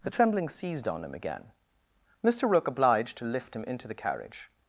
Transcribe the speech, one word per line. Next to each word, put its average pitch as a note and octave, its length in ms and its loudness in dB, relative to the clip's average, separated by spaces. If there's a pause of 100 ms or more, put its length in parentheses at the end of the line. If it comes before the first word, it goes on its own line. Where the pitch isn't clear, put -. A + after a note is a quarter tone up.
The - 60 -2
trembling G#3 400 4
seized D#3+ 380 -6
on E2 160 -4
him C#2+ 100 -10
again. C#2 380 -8 (720)
Mister A#3 240 2
Rook F#3 200 4
obliged B2 500 4
to A#2+ 80 -8
lift B2 300 -4
him A2 100 -6
into B2+ 220 -8
the A2 80 -8
carriage. A#1+ 560 -6 (180)